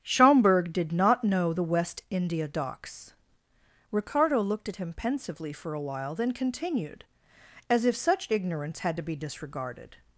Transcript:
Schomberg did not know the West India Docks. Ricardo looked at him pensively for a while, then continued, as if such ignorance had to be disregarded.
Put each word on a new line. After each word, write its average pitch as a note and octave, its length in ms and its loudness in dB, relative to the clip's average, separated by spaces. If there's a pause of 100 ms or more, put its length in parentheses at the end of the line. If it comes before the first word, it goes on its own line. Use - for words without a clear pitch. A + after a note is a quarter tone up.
Schomberg G3+ 680 6
did D#3+ 180 -2
not G3 320 4
know F#3 300 2
the F3 120 -2
West E3+ 460 -2
India E3+ 380 -2
Docks. - 680 -8 (760)
Ricardo C#4+ 500 2
looked G3+ 260 -2
at F#3+ 80 -8
him E3+ 180 -8
pensively E3+ 580 -4
for D#3 220 -8
a D3+ 60 -4
while, C3+ 340 -6
then A#3 180 0
continued, B3+ 720 -4 (680)
as A#3 140 4
if A#3+ 120 2
such - 340 0
ignorance E3+ 500 -2
had E3 180 -2
to E3 60 -6
be D#3+ 140 -6
disregarded. C#3 800 -10 (200)